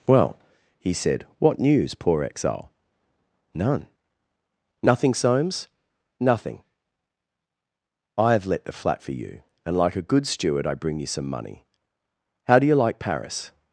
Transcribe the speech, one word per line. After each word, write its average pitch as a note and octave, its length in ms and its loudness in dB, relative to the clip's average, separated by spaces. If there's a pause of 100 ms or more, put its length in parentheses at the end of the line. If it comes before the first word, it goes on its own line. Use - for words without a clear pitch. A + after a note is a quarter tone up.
"Well," A#2 320 4 (400)
he F#2 140 -2
said, D2 320 -2 (140)
"what D3+ 200 2
news, B2 340 2
poor D#2+ 300 0
exile?" - 480 -6 (800)
"None." A2 340 -2 (920)
"Nothing B2+ 320 2
Soames?" C3+ 540 -2 (520)
"Nothing." B2 440 -2 (1500)
"I A#2 160 4
have G2+ 120 2
let F#2+ 200 -2
the - 60 -8
flat - 320 -4
for - 120 -10
you, G#1 300 -10 (240)
and F2 100 -2
like F2 200 2
a F#2 60 -4
good C#3 240 0
steward C#2+ 400 -2
I D2 80 -2
bring D#2 240 -4
you C#2+ 80 -6
some C#2 220 -6
money. A1 360 -10 (840)
How B2+ 120 6
do C#3 80 4
you D3+ 80 4
like A#2 240 2
Paris?" - 520 -8 (220)